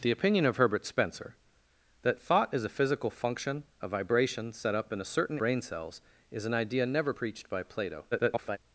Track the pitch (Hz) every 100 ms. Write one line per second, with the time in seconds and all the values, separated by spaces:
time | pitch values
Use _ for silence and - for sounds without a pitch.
0 | 120 117 196 208 143 110 123 104 - -
1 | 95 - - - _ _ _ _ _ _
2 | 123 - - 180 226 139 107 - 135 139
3 | 117 - 120 120 - 147 147 _ 95 98
4 | 98 117 131 - 113 - 110 104 - 101
5 | 95 - 175 151 113 127 - 85 80 -
6 | _ _ _ 113 107 117 110 127 123 143
7 | 143 123 117 - - 95 90 - 95 78
8 | - 120 120 117 - 101 _